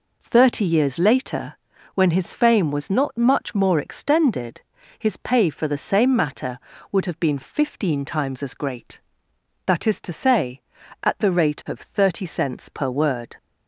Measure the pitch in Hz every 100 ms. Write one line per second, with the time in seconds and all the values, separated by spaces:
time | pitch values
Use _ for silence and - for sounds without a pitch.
0 | _ _ _ 233 254 - 190 165 143 127
1 | 190 254 - 147 123 - _ _ - -
2 | 185 170 175 - 233 226 156 143 - 202
3 | 285 - 240 277 - 202 190 165 - -
4 | - 311 302 151 120 - _ _ - _
5 | 220 - - 247 175 - 151 143 - 190
6 | 254 247 147 - 127 123 _ - - 196
7 | 185 - 160 139 - - 302 - 180 143
8 | 139 156 139 131 139 - 139 127 _ -
9 | _ _ _ _ _ _ - 170 226 208
10 | - 160 262 233 127 127 _ _ - -
11 | - - 202 175 156 147 - 123 - -
12 | 196 - 185 - 139 - - - 135 127
13 | 151 123 117 - _ _